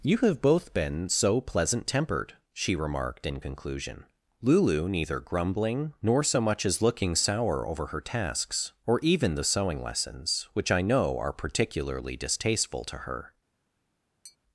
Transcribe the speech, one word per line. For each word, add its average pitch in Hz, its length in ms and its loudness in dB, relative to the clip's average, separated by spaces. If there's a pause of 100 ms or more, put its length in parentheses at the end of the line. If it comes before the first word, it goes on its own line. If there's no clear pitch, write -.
"You 180 160 4
have 196 220 4
both 156 320 4
been 80 360 0
so 110 300 4
pleasant 95 460 0
tempered," 131 480 -2 (200)
she - 220 0
remarked 71 520 -2
in 69 120 -4
conclusion, 67 680 -8 (360)
"Lulu 110 460 4
neither 78 320 -2
grumbling 104 840 -2
nor 120 220 2
so 143 160 2
much 110 260 0
as 90 160 0
looking 98 360 2
sour 101 500 0
over 76 200 -4
her 78 120 -6
tasks, - 720 -4 (160)
or 117 160 2
even 147 320 2
the 71 80 -2
sewing 87 400 0
lessons, - 720 -6
which 104 180 -2
I 92 120 4
know 95 360 2
are 67 140 -4
particularly 67 840 -4
distasteful 69 720 -2
to - 140 -10
her. - 360 -10 (1200)